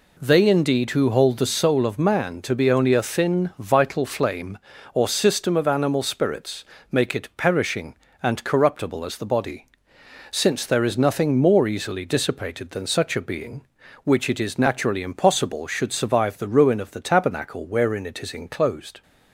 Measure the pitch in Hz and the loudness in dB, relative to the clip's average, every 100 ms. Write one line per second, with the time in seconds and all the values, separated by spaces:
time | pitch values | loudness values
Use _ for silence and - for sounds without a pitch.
0 | _ _ 127 160 208 185 147 123 123 143 | _ _ 4 6 6 4 4 0 0 0
1 | 131 117 135 120 123 - 165 143 117 107 | 2 4 4 2 -2 0 2 2 0 0
2 | 175 202 92 87 92 123 131 127 131 123 | 0 0 -4 -10 -4 0 2 4 4 2
3 | 117 - 175 180 180 - 104 139 135 - | 0 -2 0 0 -2 -8 2 2 2 -2
4 | 135 - 123 90 90 104 - - - 131 | -6 -2 -2 -2 -10 -14 -18 -20 -6 -2
5 | 117 - 208 - - 170 147 143 143 139 | 0 2 2 2 0 0 0 0 0 0
6 | 127 - 113 76 - - - - _ 127 | -4 -2 -4 -4 -10 -16 -18 -20 _ 0
7 | 120 120 - - 175 175 110 107 80 - | 0 -4 -8 -2 0 2 -2 -4 -10 -18
8 | _ _ 123 113 - 139 147 - 95 82 | _ _ -2 -2 0 2 2 0 -8 -8
9 | 87 - 107 117 87 71 _ _ _ _ | -8 -10 -4 -4 -4 -14 _ _ _ _
10 | - - - - 190 123 - 123 117 107 | -20 -20 -10 0 0 0 0 2 2 2
11 | 143 - 156 131 156 202 113 104 - 95 | 2 2 0 4 4 4 2 -2 -6 -8
12 | 92 143 - - 92 - 87 101 92 - | -2 -2 -2 -4 -10 -10 -10 -8 -4 -2
13 | 165 - 87 82 - 139 _ _ - - | -2 -4 -6 -10 -10 -14 _ _ -20 -8
14 | - 131 - 123 107 - 135 131 117 98 | 2 2 2 -2 -4 0 0 0 -4 -4
15 | 92 - 190 - 85 76 82 - 120 - | -6 2 2 2 -4 -6 -8 -6 -4 -4
16 | 117 120 107 - 104 123 143 107 95 - | 0 0 0 -4 0 4 4 2 -6 -12
17 | - 180 180 80 76 - 82 113 117 104 | 0 0 0 -6 -10 -12 -4 0 0 -2
18 | 90 82 101 82 85 - 147 78 - - | -8 -10 -12 -12 -12 -2 -2 -2 -14 -20
19 | _ _ _ | _ _ _